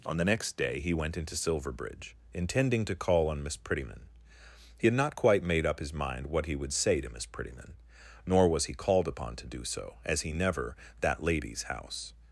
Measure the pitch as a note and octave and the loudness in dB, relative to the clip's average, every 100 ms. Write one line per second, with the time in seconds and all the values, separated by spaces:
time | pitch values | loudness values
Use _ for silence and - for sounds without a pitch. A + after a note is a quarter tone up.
0 | - D#2+ F2 A2 - - C2+ C2+ D#2+ E2 | -2 2 2 2 -2 -2 -2 -2 0 0
1 | D#2 E2+ D#2 - - D#2 C2+ B1 G#1+ G1+ | 0 -4 -6 -4 0 0 -2 -6 -10 -10
2 | - - - F2+ F2 C3 C3+ A#2+ G#2 F2+ | -16 -18 -12 -6 0 2 2 2 0 -2
3 | - F2 D#2 D2 C#2+ - - D#2 B1 G#1 | 4 4 4 0 -6 -8 -4 -4 -4 -12
4 | A#1+ - - - - - - - A#2 B2 | -18 -20 -20 -20 -20 -20 -20 2 4 4
5 | D3 - A#2 G2+ F2 E2 D#2 D2+ D2 D2+ | 0 4 6 6 4 2 2 -2 -4 -4
6 | C#2 B1+ C#2 D#2+ D#2 C#2+ C#2 - G#2+ E2+ | -4 -4 -2 -2 0 -4 -2 0 2 2
7 | A#1+ A1+ - - - - - - - - | -2 -12 -12 -10 -10 -12 -18 -20 -20 -20
8 | - - - F#2 F2+ D#2 - C2 - F#2 | -20 -12 4 6 6 4 0 -2 4 4
9 | D#2+ - A#1 - B1 B1+ B1 - G1+ - | 4 -4 -10 -10 -10 -10 -8 -8 -10 -10
10 | - D#2 E2 D#2 F#2 D#2+ A#1+ - - - | -4 -2 -2 0 0 0 -6 -8 -18 -2
11 | D#2+ - E2 D#2+ A1+ A1+ - A#1 - - | -2 0 0 0 -2 -8 -6 -8 -8 -12
12 | - - - | -12 -16 -20